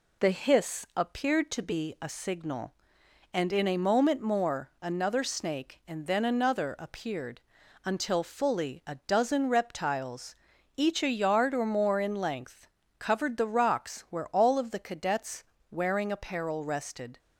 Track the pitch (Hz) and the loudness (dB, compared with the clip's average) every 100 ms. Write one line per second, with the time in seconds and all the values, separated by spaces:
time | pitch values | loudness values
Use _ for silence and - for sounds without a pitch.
0 | _ _ 196 185 - 262 - - - - | _ _ 2 2 4 4 4 -10 -6 -2
1 | 175 - 277 311 311 - 180 165 156 - | -2 -2 0 0 0 -6 -4 -4 -4 -8
2 | 151 - - 180 156 131 113 _ _ _ | -10 -8 -6 -4 -4 -6 -8 _ _ _
3 | _ _ _ 180 180 202 196 180 190 233 | _ _ _ -2 2 2 2 2 4 6
4 | 294 285 220 208 175 135 156 _ 175 175 | 4 2 0 0 0 -2 -6 _ -4 0
5 | 185 240 262 - 175 143 131 - - 160 | 0 0 -2 -4 -4 -6 -8 -18 -12 -8
6 | 151 190 233 240 254 247 143 - 160 - | -2 0 2 2 2 0 -2 -6 -12 -10
7 | 233 190 123 123 _ _ - - 190 190 | -6 -6 -6 -12 _ _ -20 -8 -4 -4
8 | - 175 165 - 285 208 147 135 - 143 | 0 0 -2 -2 0 2 -2 -6 -12 -12
9 | - 202 240 285 269 240 240 - 151 139 | 0 0 2 0 4 2 2 -4 -2 0
10 | 131 123 - - _ _ _ - 302 320 | -4 -10 -14 -18 _ _ _ 0 0 2
11 | 285 226 196 208 262 262 220 208 208 196 | -2 2 4 4 4 0 0 2 2 2
12 | 202 202 180 135 127 - - _ _ _ | 0 0 -2 -2 -8 -20 -20 _ _ _
13 | - 220 294 233 220 226 240 127 - - | 0 0 0 -2 0 2 2 2 -4 -14
14 | - 170 - 185 233 269 233 202 - 165 | -8 -8 -2 4 4 4 -2 -8 -8 -4
15 | 185 214 - - - _ _ 160 180 196 | 0 0 -2 -14 -14 _ _ -2 0 0
16 | 208 202 - 175 165 156 147 147 - - | -2 -4 -6 -4 -2 -4 -2 -4 -4 -10
17 | 123 131 _ | -12 -14 _